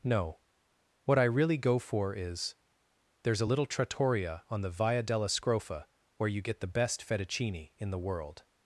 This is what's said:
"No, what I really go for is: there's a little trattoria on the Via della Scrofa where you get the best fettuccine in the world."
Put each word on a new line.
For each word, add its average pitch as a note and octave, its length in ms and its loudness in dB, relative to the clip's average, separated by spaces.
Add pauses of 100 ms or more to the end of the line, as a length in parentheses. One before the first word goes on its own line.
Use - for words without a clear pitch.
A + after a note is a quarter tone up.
"No, G2+ 360 0 (640)
what C3+ 140 6
I B2+ 40 6
really D3 340 2
go B2 220 4
for G2+ 360 -2
is: F2 400 -6 (680)
there's A2 180 2
a A2+ 40 2
little C3 220 2
trattoria A2+ 840 0
on G#2+ 120 -2
the F#2+ 80 -2
Via A2+ 340 2
della A2 240 0
Scrofa G2 580 0 (320)
where G#2+ 120 2
you G2+ 120 -2
get G#2+ 200 -4
the - 60 -4
best A#2+ 340 0
fettuccine G2 760 -4
in G2+ 140 -4
the F#2+ 80 -2
world." F2 440 -6 (240)